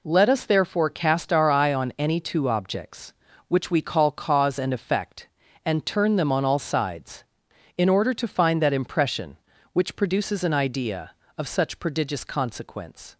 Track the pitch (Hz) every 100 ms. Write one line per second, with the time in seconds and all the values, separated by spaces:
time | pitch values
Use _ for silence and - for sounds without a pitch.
0 | 160 175 208 262 - 196 180 175 156 -
1 | 165 165 - 165 156 139 147 135 127 -
2 | 151 165 - 165 131 110 92 92 82 -
3 | - _ _ - _ 170 - 170 - 165
4 | 151 - - 143 143 139 131 127 - 120
5 | 90 - - _ _ _ 165 156 - 208
6 | 214 208 151 135 135 139 - 135 98 85
7 | - - _ _ _ _ _ - 180 190
8 | 220 240 220 - 165 165 151 139 131 -
9 | 139 - 85 - _ _ _ - 185 -
10 | 190 190 - 202 170 147 139 127 120 95
11 | 78 _ _ - 143 - 165 - 170 147
12 | 143 143 - 151 127 - 110 107 85 -
13 | -